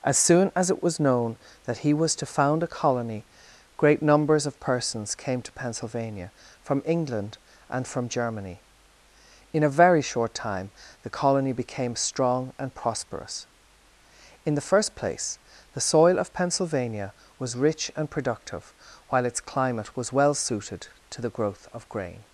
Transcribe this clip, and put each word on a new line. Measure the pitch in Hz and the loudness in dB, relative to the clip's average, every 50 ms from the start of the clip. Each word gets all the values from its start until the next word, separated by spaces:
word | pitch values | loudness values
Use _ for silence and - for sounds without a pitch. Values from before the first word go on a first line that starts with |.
| - | 0
As | 135 139 | 0 2
soon | - - - 170 175 196 - - | 2 6 6 6 6 6 4 2
as | 180 185 175 | 0 0 0
it | 180 - | 0 0
was | - 175 160 - | 0 -2 0 2
known | 151 139 127 123 117 113 113 - - - - - _ | 2 4 4 2 0 -2 -6 -10 -16 -20 -20 -12 _
that | - 117 - | -8 -8 -2
he | - 147 147 | 0 0 2
was | 151 165 156 - | 2 2 0 0
to | - - | -4 -6
found | - - - 139 143 151 165 170 | -4 0 2 4 4 4 2 0
a | |
colony, | 165 - - - 151 127 123 117 117 110 107 - _ - - - - - - - _ _ | -4 -4 0 2 2 2 2 -2 -4 -8 -8 -12 _ -20 -20 -20 -20 -20 -20 -20 _ _
great | - - 147 151 - | 4 4 6 6 6
numbers | 156 147 147 151 151 143 156 151 139 | 4 4 4 4 6 4 4 2 2
of | 147 - _ | -2 -8 _
persons | - - 127 123 - - - 113 107 - - | -2 -2 0 0 -2 -4 -6 -6 -6 -8 -10
came | - - - 127 127 | -8 -4 -4 -4 -4
to | 123 - | -6 -10
Pennsylvania | _ - 131 123 113 - - 110 - 120 113 113 107 98 87 - _ - - - - _ - | _ -8 -8 -8 -6 -8 -10 -8 -6 -6 -6 -6 -8 -10 -12 -12 _ -20 -20 -20 -20 _ -4
from | - 143 135 - | -2 -2 -2 0
England | 156 165 170 160 139 120 107 101 107 - - _ _ - - - | 0 0 0 0 -2 -4 -4 -6 -6 -12 -18 _ _ -20 -20 -12
and | - - 127 127 | -6 -6 -6 -6
from | - - 131 123 | -4 -4 -6 -4
Germany. | 117 - 123 120 117 110 107 98 92 87 - _ _ _ _ _ _ _ _ _ _ _ _ - - - - - _ | -4 -2 -2 -2 -2 -4 -6 -10 -10 -12 -14 _ _ _ _ _ _ _ _ _ _ _ _ -20 -20 -20 -20 -18 _
In | - 156 | 0 2
a | 151 147 | 2 2
very | 135 147 175 180 180 156 | 6 6 8 8 8 4
short | 135 - - 123 117 110 - | 2 0 -2 -2 -2 -2 -4
time | - - 113 98 92 95 98 _ - - - - _ | -6 -6 -4 -4 -4 -6 -8 _ -20 -20 -20 -20 _
the | - 113 | -14 -12
colony | - - - 139 139 139 135 135 | -6 0 2 4 4 4 2 0
became | 123 123 120 - - - 127 120 117 | -2 -4 -6 -6 -6 -4 -4 -4 -2
strong | - - - - - 131 123 127 127 131 131 - | -4 -6 -4 0 0 2 2 2 0 -2 -6 -8
and | - 139 127 - | -10 -10 -10 -10
prosperous. | - - 120 110 - - _ - - - - - - - _ _ _ _ _ _ _ _ _ _ _ _ _ - - - - - _ _ | -4 -4 -4 -4 -4 -10 _ -12 -12 -10 -10 -12 -12 -14 _ _ _ _ _ _ _ _ _ _ _ _ _ -20 -20 -20 -20 -20 _ _
In | 156 151 | -2 -2
the | 143 - | -2 0
first | - 190 202 214 - _ | 2 2 2 2 0 _
place, | - - 95 65 - - - - - _ - - - - - - | -6 -6 -6 -4 -6 -8 -10 -10 -12 _ -20 -20 -20 -20 -12 -8
the | 135 | -4
soil | - - - 156 160 175 185 | -2 4 6 6 6 6 6
of | 180 185 - | 2 -2 -4
Pennsylvania | - - 180 180 - - 185 165 156 135 123 117 110 104 98 95 - - - - _ | -4 -4 -2 -2 0 -2 -2 -2 -2 -2 -2 -2 -4 -6 -8 -8 -10 -18 -20 -20 _
was | _ 135 120 117 | _ -8 -6 -2
rich | 123 135 156 156 - - - - | 2 2 2 2 0 -8 -8 -6
and | 160 156 147 | -6 -8 -6
productive | - 156 127 131 110 - _ - - 82 - - _ _ - - - - _ | -6 -4 -2 -2 -4 -4 _ -12 -12 -12 -12 -16 _ _ -20 -20 -20 -20 _
while | - 131 127 123 | -2 0 0 0
its | 123 - - | 0 -4 -6
climate | - - - 139 131 127 120 113 104 - - | -10 -4 -2 0 0 0 0 -4 -6 -8 -8
was | 127 120 - 127 | -8 -8 0 2
well | 139 143 147 147 | 4 4 4 2
suited | - - - 123 104 - - 104 - - - - _ _ _ | 0 -2 -4 -4 -4 -6 -8 -12 -12 -14 -18 -20 _ _ _
to | - - | -12 -8
the | 117 117 | -8 -6
growth | - - 110 104 95 - - - - | -4 -2 -2 -2 -4 -6 -18 -18 -18
of | 117 - _ | -18 -16 _
grain. | - 107 95 87 85 98 - _ | -8 -8 -8 -8 -12 -18 -20 _